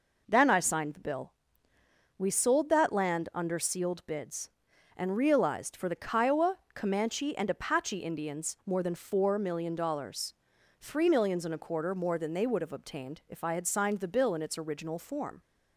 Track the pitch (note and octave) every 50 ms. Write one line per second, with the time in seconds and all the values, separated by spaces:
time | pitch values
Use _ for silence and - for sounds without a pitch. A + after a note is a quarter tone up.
0 | _ _ _ _ _ - G#3 A#3+ C#4+ C4+ G#3 F#3 - - E3+ D#3+ D#3 D3+ - -
1 | - D3 C#3 C3 C3 - _ _ _ _ _ _ _ _ _ _ _ _ _ _
2 | _ _ _ - F#3+ G3 F#3 - - B3 B3+ D4 D#4 D4+ E4 D4+ D#4+ - - G3+
3 | F#3+ F3+ E3+ E3+ E3 - - F3+ F3 E3 E3+ E3 - - - F#3 F3 F3 F3+ F3
4 | _ - D#3 D3 A#2+ - - - - - _ _ _ _ _ _ _ _ _ -
5 | F3+ F#3 F#3+ A3 C4+ D4+ D4+ C4 F#3 D3+ B2+ F2+ - - - - - F3+ E3+ _
6 | - - - A3+ A#3 C4 C#4+ D4+ E4 F4+ F#4+ _ _ _ _ - - G3+ F#3+ G3+
7 | A3 A#3 - - C#4+ C#4+ - - G3+ G3 F3 _ - - D4 E4+ E4+ - G#3+ F3
8 | - E3 E3 D3+ D3+ D3+ C#3+ D3+ D#3+ - - _ _ G3 F#3 F#3 F3 F3+ E3+ -
9 | - - - F#3+ F#3+ G3 G3+ G#3 G#3 F3+ E3+ E3+ E3+ E3+ E3+ E3 E3+ E3 D#3 D3
10 | C3 G2+ - - - - _ _ _ _ _ _ _ _ _ _ - - - D4
11 | E4+ F#4 E4 B3 G#3+ G3 F#3 F3 E3 E3 D#3+ D3+ - - E3+ D#3+ D#3 F3+ G3 F#3
12 | F3 F3 E3+ E3 E3 D3+ E3 F3 A3 C4 A#3+ F3 D#3+ - C#3 C3 _ - - D3
13 | C3 C3 D3+ - _ _ - - - E3+ E3 F3 F3 - - G#3 G3+ G#3 G#3 G3+
14 | G3 F3 F3+ B3 C4+ A#3 F3 D#3 D#3 D3+ - E3 D#3+ D#3 D3 D3 D#3+ D#3+ D#3+ F3
15 | - - C#4+ D4 A#3 C#3+ - - _ _ _ _ _ _ _